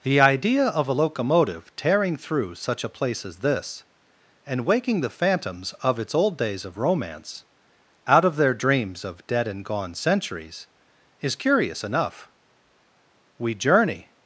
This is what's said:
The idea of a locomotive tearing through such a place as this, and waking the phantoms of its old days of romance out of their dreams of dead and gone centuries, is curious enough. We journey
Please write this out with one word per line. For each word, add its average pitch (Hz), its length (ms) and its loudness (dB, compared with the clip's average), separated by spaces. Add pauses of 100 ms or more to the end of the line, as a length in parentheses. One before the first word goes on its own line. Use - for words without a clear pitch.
The 139 160 4
idea 139 460 4
of 156 220 0
a 135 60 0
locomotive 131 840 0
tearing 185 400 0
through 110 400 -4
such - 300 -6
a - 40 -6
place - 360 -6
as 92 160 -12
this, 131 420 -4 (640)
and 127 180 -4
waking 226 360 0
the 123 80 -2
phantoms 95 640 -2 (100)
of 127 160 0
its 113 160 -6
old 175 240 0
days 101 260 -4
of 90 120 -12
romance 113 680 -4 (640)
out 156 180 6
of 160 120 2
their 135 180 4
dreams 117 480 0
of 90 240 -12
dead 120 220 -2
and 98 160 -8
gone 95 300 -6
centuries, 90 720 -4 (520)
is 139 140 -2
curious 190 480 0
enough. 117 480 -4 (1080)
We 117 160 -2
journey 139 560 2 (140)